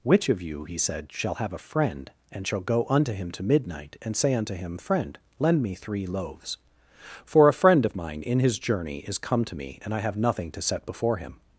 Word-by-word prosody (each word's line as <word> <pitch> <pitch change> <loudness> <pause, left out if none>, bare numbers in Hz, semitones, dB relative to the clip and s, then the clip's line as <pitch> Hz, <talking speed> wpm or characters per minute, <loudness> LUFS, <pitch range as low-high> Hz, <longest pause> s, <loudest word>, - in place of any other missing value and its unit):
"Which 195 -4 +5
of 110 -9 +2
you," 75 -3 -8
He 85 +2 -10
said, 80 -3 -1
"shall - - -3
have - - -5
a - - -6
friend, 70 -2 -2 0.2
and 95 -1 -8
shall 100 -3 -1
go 115 +4 +1
unto 135 -3 +3
him 95 -3 -7
to 95 - -8
midnight, 90 - 0
and 110 -1 -5
say 140 +2 +3
unto 110 -4 -2
him, 90 -1 -8
Friend, 190 - -2 0.2
lend 160 +2 +4
me 100 -7 -3
three 100 0 -6
loaves; 95 +1 -6 0.7
for 155 -2 +9
a 145 - +7
friend 185 -9 +7
of 110 - -1
mine 80 -4 -7
in 125 +7 +1
his 125 -5 +3
journey 85 -12 -3
is 100 - -4
come 120 -2 0
to - - -10
me, 70 -2 -10
and 110 - -5
I 110 - -1
have 105 -1 -3
nothing 105 -8 -1
to - - -10
set - - -1
before 115 -2 -1
him? 85 - -13
105 Hz, 235 wpm, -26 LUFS, 85-125 Hz, 0.7 s, for